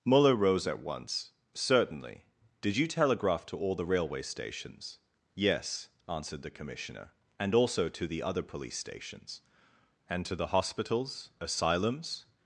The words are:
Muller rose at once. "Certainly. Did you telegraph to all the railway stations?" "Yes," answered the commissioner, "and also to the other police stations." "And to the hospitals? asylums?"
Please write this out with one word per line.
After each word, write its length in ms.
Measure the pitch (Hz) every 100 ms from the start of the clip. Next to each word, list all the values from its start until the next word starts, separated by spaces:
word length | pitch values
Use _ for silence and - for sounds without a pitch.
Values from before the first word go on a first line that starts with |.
Muller 320 | - 139 143
rose 300 | 120 98 92
at 160 | 90 67
once. 500 | 76 67 62 - - _ _
"Certainly. 720 | - - 127 92 76 60 - _ _ _ _
Did 160 | 104
you 120 | 101 160
telegraph 580 | 165 147 117 98 82 -
to 100 | 87
all 180 | 95
the 100 | 92
railway 380 | 87 90 78 67
stations?" 720 | - - 55 - - 50 - - _ _ _
"Yes," 540 | - 98 73 - - - _ -
answered 320 | 80 76 76
the 80 | 73
commissioner, 640 | - 73 62 - 52 50 _ _ _
"and 160 | 101
also 340 | 117 120 - 82
to 200 | - 85
the 160 | 80
other 180 | 78 82
police 360 | - 73 64 -
stations." 640 | - - - - - - _ _ _ _ _ _ _
"And 160 | 90
to 100 | 87
the 120 | 87 82
hospitals? 800 | 95 - - 107 117 135 - - _
asylums?" 840 | 85 - 82 87 107 139 165 - _ _